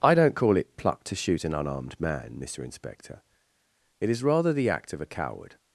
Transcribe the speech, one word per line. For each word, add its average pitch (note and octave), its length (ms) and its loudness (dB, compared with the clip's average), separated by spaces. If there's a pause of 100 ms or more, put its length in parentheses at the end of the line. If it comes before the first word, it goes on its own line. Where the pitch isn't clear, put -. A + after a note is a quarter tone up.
'I D3+ 120 8
don't D#3 200 6
call G#2+ 220 4
it - 200 -4
pluck - 280 -2
to - 100 -6
shoot F2 280 0
an D#2+ 100 -2
unarmed C#2 480 -6
man, C2 380 -6
Mister C2+ 240 -10
Inspector. - 580 -14 (800)
It G#2 80 0
is A#2 120 0
rather D#3+ 300 2
the C3+ 160 2
act E2 240 -2
of D2+ 80 -8
a D2+ 60 -6
coward.' A#1+ 500 -8 (200)